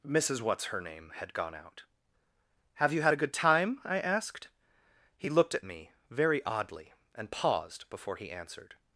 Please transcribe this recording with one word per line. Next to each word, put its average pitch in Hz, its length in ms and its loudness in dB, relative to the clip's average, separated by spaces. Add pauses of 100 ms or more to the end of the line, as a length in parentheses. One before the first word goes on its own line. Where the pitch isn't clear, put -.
Missus 143 380 2
What's 110 240 0
her 98 160 -4
name 80 360 -12
had 90 140 -10
gone 82 220 -4
out."' 78 300 -16 (920)
Have 147 160 4
you 156 120 0
had 156 100 8
a 143 80 2
good 143 140 0
time?' 170 500 4
I 190 140 -2
asked." 190 480 -2 (720)
He 151 100 -6
looked 160 280 4
at - 80 -2
me 85 280 -14 (200)
very 147 340 0
oddly; 104 480 -4 (220)
and 107 160 -10
paused - 580 -2
before 95 280 -8
he 98 120 -12
answered. - 460 -12 (220)